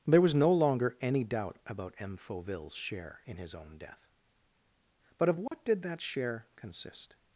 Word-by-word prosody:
There 165 +2 +9
was 175 -4 +5
no 150 +4 +7
longer 130 -8 +3
any 130 +1 +1
doubt 105 -5 -4
about 95 -5 -9
M. 100 -2 -9
Fauville's 90 -2 -9
share - - -7
in - - -12
his 85 -2 -11
own 80 -1 -16
death. - - -18 1.1
But 170 - +4
of 175 0 +3
what 280 - -8
did 220 -6 +2
that 170 -2 -6
share 120 -3 -4
consist? 100 -7 -11
125 Hz, 170 wpm, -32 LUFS, -, 1.1 s, There